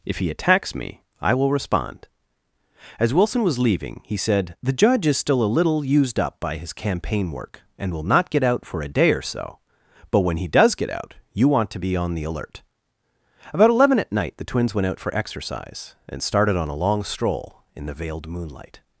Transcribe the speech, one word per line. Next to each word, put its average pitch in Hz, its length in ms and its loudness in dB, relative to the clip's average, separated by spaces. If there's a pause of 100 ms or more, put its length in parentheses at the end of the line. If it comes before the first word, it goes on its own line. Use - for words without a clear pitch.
If - 140 -4
he 90 120 -2
attacks - 460 -2
me 57 280 -10 (180)
I 101 140 2
will 135 160 2
respond." 95 560 -2 (920)
As 113 140 2
Wilson 214 300 2
was 147 160 0
leaving, 87 440 0
he 104 140 -6
said 95 460 0
"The 131 100 0
Judge 214 320 4
is 147 140 2
still 127 240 2
a 107 120 2
little 156 300 0
used 135 340 2
up 76 200 -2
by 78 180 -4
his 78 160 -10
campaign 98 580 -2
work, - 300 -12 (160)
and 95 160 -4
will 80 80 -4
not 120 300 2
get 135 120 2
out 123 220 0
for - 160 -6
a 71 80 -6
day 147 220 2
or 71 100 0
so; 50 380 -10 (500)
but 104 120 4
when 87 160 0
he 87 100 -4
does 180 260 6
get 76 160 -4
out, 50 240 -10 (180)
you 110 160 2
want 127 220 2
to - 100 -10
be 90 160 0
on 87 200 0
the 80 80 -4
alert." 78 400 -8 (880)
About 208 160 6
eleven 254 300 6
at - 120 -4
night 98 260 -2
the - 80 -8
twins 120 280 0
went 95 140 2
out 92 120 -2
for - 160 -6
exercise, - 800 -8 (140)
and 69 140 -6
started 104 340 2
on 78 120 0
a 73 120 -4
long 104 220 0
stroll - 580 -6 (140)
in 71 100 -10
the 73 80 -6
veiled 78 340 -8
moonlight. 82 540 -12 (200)